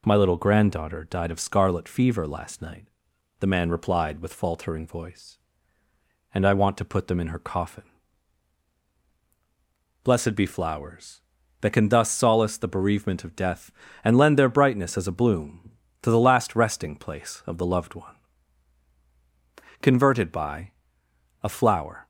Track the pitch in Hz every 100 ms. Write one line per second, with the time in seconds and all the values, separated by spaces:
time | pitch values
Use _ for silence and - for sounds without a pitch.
0 | 110 104 95 87 101 104 104 82 78 80
1 | 82 90 85 82 - 101 95 87 - -
2 | 127 104 76 76 - - 80 80 - _
3 | _ _ _ _ 95 92 85 85 - 87
4 | 80 76 90 - 90 82 - 80 80 87
5 | 82 - - _ _ _ _ _ _ _
6 | _ _ _ 101 98 98 98 98 101 98
7 | - 87 82 80 - 90 85 - _ _
8 | _ _ _ _ _ _ _ _ _ _
9 | _ _ _ _ _ _ _ _ _ _
10 | - 123 120 104 120 - 82 76 73 -
11 | - - _ _ _ _ 104 120 107 117
12 | 110 - 120 113 110 - 87 95 98 104
13 | 104 90 85 - 92 85 - _ - -
14 | 113 120 151 143 131 139 139 107 87 -
15 | 92 87 120 92 73 87 - _ _ _
16 | - 113 123 127 - 113 110 - 80 73
17 | - 73 - - - 85 90 90 82 85
18 | - _ _ _ _ _ _ _ _ _
19 | _ _ _ _ _ - _ _ 143 127
20 | 139 120 85 82 76 76 95 _ _ _
21 | _ _ _ _ 110 - 120 92 73 -